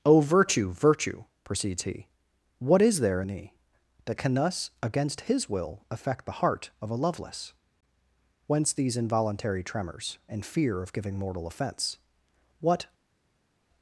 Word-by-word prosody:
O 155 Hz, +2 st, +10 dB
virtue, 150 Hz, -, +5 dB
virtue! 150 Hz, +2 st, +3 dB, 0.2 s
proceeds 100 Hz, -2 st, -2 dB
he, -, -, -8 dB, 0.5 s
what 175 Hz, +10 st, +6 dB
is 215 Hz, -, +6 dB
there 95 Hz, -4 st, +2 dB
in 95 Hz, -, -4 dB
thee, 100 Hz, -2 st, -9 dB, 0.5 s
that -, -, -4 dB
can 135 Hz, -, 0 dB
thus 170 Hz, +6 st, 0 dB
against 140 Hz, +6 st, -1 dB
his 240 Hz, +2 st, 0 dB
will -, -, -5 dB
affect -, -, -5 dB
the -, -, -8 dB
heart -, -, 0 dB
of 110 Hz, +1 st, -7 dB
a -, -, -1 dB
Lovelace! 170 Hz, +6 st, -4 dB, 0.9 s
Whence 150 Hz, 0 st, +3 dB
these 130 Hz, -5 st, -1 dB
involuntary 110 Hz, -4 st, -1 dB
tremors, 95 Hz, -3 st, -6 dB
and 105 Hz, -1 st, -8 dB
fear 120 Hz, -, 0 dB
of 90 Hz, -, -13 dB
giving 100 Hz, -3 st, -5 dB
mortal 95 Hz, -3 st, -6 dB
offence? 80 Hz, -1 st, -3 dB, 0.6 s
What 175 Hz, +2 st, +1 dB
120 Hz, 145 wpm, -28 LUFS, 100-155 Hz, 0.9 s, O